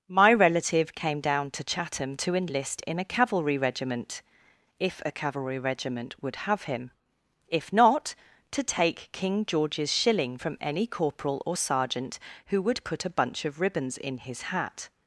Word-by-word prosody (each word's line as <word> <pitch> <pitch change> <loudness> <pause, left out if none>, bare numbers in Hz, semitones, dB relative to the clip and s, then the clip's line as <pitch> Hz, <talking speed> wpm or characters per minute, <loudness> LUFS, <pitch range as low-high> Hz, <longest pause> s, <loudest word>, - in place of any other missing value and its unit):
My 195 +4 +9
relative 170 -5 +5
came 150 -2 -2
down 145 -1 0
to - - -6
Chatham 135 -5 -3
to 180 +6 0
enlist 140 -7 -2
in 170 - -3
a 185 - -2
cavalry 190 - +2
regiment, 130 -2 -3 0.6
if 185 -1 -2
a 155 - -1
cavalry 140 -3 -4
regiment 130 -1 -4
would 135 -2 -5
have 210 0 -1
him; 125 -3 -6 0.6
if 160 -2 -2
not, 240 +8 +6 0.4
to 280 - -1
take 170 - 0
King 195 +3 -1
George's 155 -5 0
shilling 135 - +3
from 145 +4 -6
any 165 +10 -1
corporal 145 - -2
or 170 +1 -2
sergeant 130 -5 -1 0.3
who 195 0 +1
would 240 +5 0
put 160 0 -4
a 185 - -3
bunch 175 - -1
of 155 +1 -5
ribbons 180 -10 -1
in 130 -3 -7
his 125 +1 -10
hat. - - -4
155 Hz, 165 wpm, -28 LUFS, 135-185 Hz, 0.6 s, My